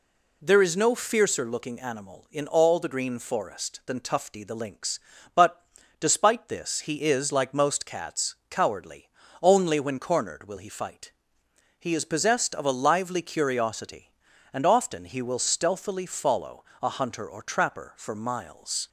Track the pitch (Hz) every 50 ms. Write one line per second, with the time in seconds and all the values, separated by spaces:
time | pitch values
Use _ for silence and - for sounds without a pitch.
0 | _ _ _ _ _ _ _ _ 151 147 196 202 190 175 160 190 220 233 247 -
1 | - - - 220 202 185 - - 127 117 120 113 - 127 120 - 127 123 113 107
2 | 98 98 92 101 - _ - 151 147 - - 165 160 165 170 170 160 165 131 131
3 | 131 127 123 117 - - 131 110 98 85 - - - - - - _ - 127 120
4 | - - 156 139 - - - 107 104 95 113 113 113 107 - _ - - - -
5 | _ - - - - - _ - 175 165 - _ _ _ _ - - _ _ _
6 | - 151 - - - 208 240 233 _ - 113 87 76 - - - - - 151 143
7 | 143 156 139 127 143 143 147 135 131 123 - 143 143 143 - - - - - 98
8 | 85 76 _ - - - - _ _ _ - - 180 139 107 92 78 85 73 73
9 | _ _ _ _ - - - - - 180 196 196 185 165 156 151 131 143 135 127
10 | - - 175 156 117 87 76 - - 98 104 92 90 101 - - 113 95 - _
11 | - - _ _ _ _ _ _ _ _ _ _ _ _ _ _ - 175 165 151
12 | - _ 165 147 180 214 240 240 - - - 156 147 143 131 123 131 147 165 185
13 | 190 175 180 175 165 - - 160 147 135 127 120 113 113 107 - - - - 71
14 | _ _ _ _ _ _ _ _ _ _ - 135 139 170 214 247 - - - 87
15 | 90 - - 131 123 120 127 117 - - - - - 165 190 180 - 214 190 190
16 | 185 165 - - - 147 120 98 78 65 62 - _ _ - _ - 120 - -
17 | 135 120 - - 104 78 78 107 - - - - 175 151 - - 67 - - -
18 | - - 110 104 110 123 123 117 95 - - - - - - - - _